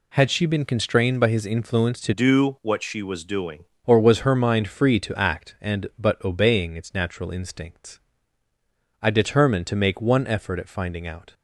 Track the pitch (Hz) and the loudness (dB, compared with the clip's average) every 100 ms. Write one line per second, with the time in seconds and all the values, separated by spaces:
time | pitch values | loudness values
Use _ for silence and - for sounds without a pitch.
0 | _ - 135 - 170 156 139 120 - 120 | _ 0 0 2 0 -2 -2 -4 0 2
1 | 120 127 117 113 101 113 110 117 117 123 | 2 2 2 0 -2 -4 0 0 0 -2
2 | - 98 127 135 139 135 107 104 - 110 | -4 0 4 4 2 -2 -4 -4 -4 -8
3 | 95 90 82 101 85 78 - _ - 117 | -8 -8 -6 -6 -6 -10 -20 _ 4 6
4 | 113 110 135 131 120 113 101 - 139 113 | 6 4 2 2 2 0 -2 0 2 2
5 | - - 95 76 - - 104 104 98 - | -2 -2 0 -2 -10 -12 -6 -6 -6 -2
6 | 107 - 98 90 110 113 85 82 - 95 | -2 0 -6 0 2 2 -4 -10 -8 -6
7 | 87 - 87 90 92 - 82 _ - - | -6 -6 -8 -8 -10 -12 -16 _ -20 -20
8 | _ _ _ _ _ _ _ _ _ _ | _ _ _ _ _ _ _ _ _ _
9 | 110 110 104 135 143 95 90 101 98 - | 0 0 2 2 4 2 -2 0 0 0
10 | 110 131 131 107 - 90 82 - 90 85 | 2 2 0 -4 -4 -8 -6 -6 -6 -6
11 | 85 82 - _ | -10 -12 -18 _